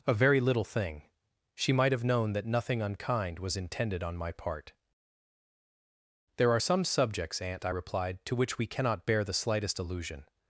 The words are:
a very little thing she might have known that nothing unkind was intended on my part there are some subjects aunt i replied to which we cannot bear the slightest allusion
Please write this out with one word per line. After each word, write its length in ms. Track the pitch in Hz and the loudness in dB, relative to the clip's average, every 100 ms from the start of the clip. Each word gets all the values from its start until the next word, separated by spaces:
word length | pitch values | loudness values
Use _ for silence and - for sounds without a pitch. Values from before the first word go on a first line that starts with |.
| - | 0
a 60 | |
very 260 | 110 131 139 | 4 6 6
little 240 | 127 117 | 4 2
thing 400 | 104 117 92 76 _ _ _ _ _ | 0 -2 -2 -6 _ _ _ _ _
she 180 | - - | -2 2
might 200 | 131 135 | 4 4
have 120 | 127 | 4
known 300 | 123 123 110 | 2 2 2
that 120 | 101 | 0
nothing 360 | 110 120 - 120 | 0 -2 0 -2
unkind 560 | 104 98 - 120 90 87 | -2 -4 -2 0 0 -4
was 160 | 92 | -4
intended 460 | 95 90 - 113 90 | -4 -4 -2 -2 -2
on 160 | 85 87 | -4 -4
my 140 | 85 | -6
part 420 | - - 78 - _ _ _ _ _ _ _ _ _ _ _ _ _ _ _ _ - | -4 -6 -6 -10 _ _ _ _ _ _ _ _ _ _ _ _ _ _ _ _ 2
there 140 | 120 | 4
are 80 | 117 | 4
some 280 | - 185 | 2 0
subjects 580 | 175 - 123 104 82 - | 2 0 0 -2 -6 -6
aunt 220 | 92 92 | -6 -4
i 60 | 92 | -4
replied 560 | 90 - 95 92 92 | -4 -4 -2 -2 -6
to 100 | - | -4
which 220 | 123 127 - | -2 -2 -2
we 100 | 113 | -4
cannot 380 | - 127 101 | 0 -2 0
bear 180 | - 110 | 0 0
the 80 | 95 | 0
slightest 460 | 92 117 107 104 - | -2 0 -2 -2 -4
allusion 460 | 87 90 80 76 - _ | -4 -6 -6 -10 -14 _